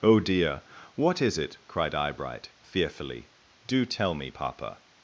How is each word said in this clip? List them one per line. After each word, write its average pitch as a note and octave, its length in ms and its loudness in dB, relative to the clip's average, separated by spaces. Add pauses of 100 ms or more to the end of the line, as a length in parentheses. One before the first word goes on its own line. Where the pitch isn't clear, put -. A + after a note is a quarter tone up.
"Oh A2 160 8
dear! E2+ 440 0 (320)
what E3+ 260 2
is G#2+ 160 2
it?" D2 300 -6
cried D#2 260 -2
Eyebright, C#2 560 -6 (100)
fearfully. C#2+ 720 -4 (380)
"Do B2+ 180 2
tell F#2+ 300 -2
me, C2+ 160 -8
papa." B1 480 -8 (260)